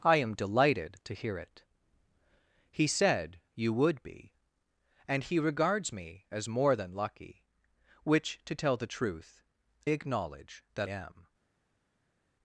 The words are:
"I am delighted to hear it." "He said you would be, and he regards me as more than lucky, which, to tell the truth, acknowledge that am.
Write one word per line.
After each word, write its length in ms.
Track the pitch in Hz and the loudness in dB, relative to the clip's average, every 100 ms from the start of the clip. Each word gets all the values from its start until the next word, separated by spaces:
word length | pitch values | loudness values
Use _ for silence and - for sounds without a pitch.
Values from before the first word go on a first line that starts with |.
"I 140 | 170 160 | 6 4
am 160 | 117 | 2
delighted 640 | 107 98 110 147 95 80 - | -2 0 4 4 4 -4 -12
to 100 | - | -12
hear 240 | 104 117 92 | -6 -6 -6
it." 240 | 80 - _ _ _ _ _ _ _ _ _ _ _ | -10 -20 _ _ _ _ _ _ _ _ _ _ _
"He 160 | - 151 | 0 0
said 520 | - 196 113 82 87 _ | 4 2 2 -2 -12 _
you 180 | - 113 | -2 0
would 280 | 113 156 147 | 4 2 2
be, 320 | - - - _ _ _ _ _ _ _ - | -10 -16 -20 _ _ _ _ _ _ _ -4
and 160 | 139 | -4
he 140 | - 170 | 0 0
regards 560 | 151 151 165 208 165 | 2 2 0 0 -4
me 320 | 104 82 95 _ | -10 -14 -18 _
as 180 | 107 107 | -8 -4
more 260 | 117 139 | 2 2
than 200 | 120 92 | 2 -2
lucky, 500 | 92 104 _ 90 - _ _ _ _ _ _ | -6 -6 _ -18 -20 _ _ _ _ _ _
which, 360 | - 156 - - - | 2 2 2 -12 -8
to 80 | |
tell 240 | 160 147 123 | -2 0 0
the 140 | 110 | -4
truth, 500 | - 117 80 - - _ _ _ _ 147 | -2 -4 -4 -14 -20 _ _ _ _ -2
acknowledge 760 | 151 147 117 82 71 - - _ | -2 -2 -4 -4 -10 -18 -20 _
that 160 | - 98 | -6 -6
am. 400 | 98 80 80 87 _ _ _ _ _ _ _ _ _ _ _ | -6 -10 -18 -20 _ _ _ _ _ _ _ _ _ _ _